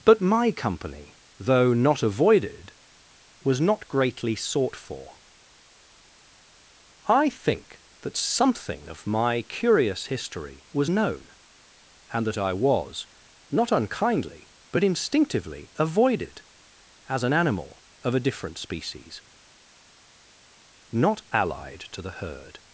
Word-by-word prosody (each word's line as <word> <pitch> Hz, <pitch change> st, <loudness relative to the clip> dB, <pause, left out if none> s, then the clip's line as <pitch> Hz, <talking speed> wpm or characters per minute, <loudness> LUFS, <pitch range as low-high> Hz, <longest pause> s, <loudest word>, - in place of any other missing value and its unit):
But 220 Hz, -1 st, +9 dB
my 225 Hz, +5 st, +4 dB
company, 75 Hz, -, -7 dB, 0.2 s
though 125 Hz, -1 st, +5 dB
not 130 Hz, +4 st, +3 dB
avoided, 110 Hz, -3 st, +3 dB, 0.7 s
was 135 Hz, +1 st, +2 dB
not 210 Hz, +6 st, +2 dB
greatly 125 Hz, -4 st, 0 dB
sought -, -, -1 dB
for. 65 Hz, -, -14 dB, 1.9 s
I 295 Hz, +2 st, +5 dB
think 255 Hz, -, -4 dB, 0.2 s
that -, -, -6 dB
something 245 Hz, -, +1 dB
of 80 Hz, +4 st, -14 dB
my 120 Hz, +2 st, +1 dB
curious 235 Hz, -, +2 dB
history 70 Hz, -, -8 dB
was 145 Hz, +3 st, +1 dB
known, 205 Hz, +3 st, 0 dB, 0.9 s
and 115 Hz, -1 st, -1 dB
that 110 Hz, 0 st, -2 dB
I 95 Hz, -1 st, 0 dB
was, 135 Hz, +9 st, 0 dB, 0.4 s
not 235 Hz, +1 st, +1 dB
unkindly 220 Hz, +2 st, -1 dB, 0.2 s
but -, -, +2 dB
instinctively, 285 Hz, -, 0 dB
avoided, 215 Hz, +10 st, +1 dB, 0.7 s
as 130 Hz, -1 st, -2 dB
an 125 Hz, -, +2 dB
animal 150 Hz, -, 0 dB, 0.2 s
of 125 Hz, -, 0 dB
a 130 Hz, -, +3 dB
different 135 Hz, 0 st, -4 dB
species, -, -, -9 dB, 1.7 s
not 210 Hz, -, +2 dB
allied -, -, -2 dB
to -, -, -10 dB
the -, -, -10 dB
herd. -, -, -12 dB
135 Hz, 110 wpm, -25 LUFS, -, 1.9 s, But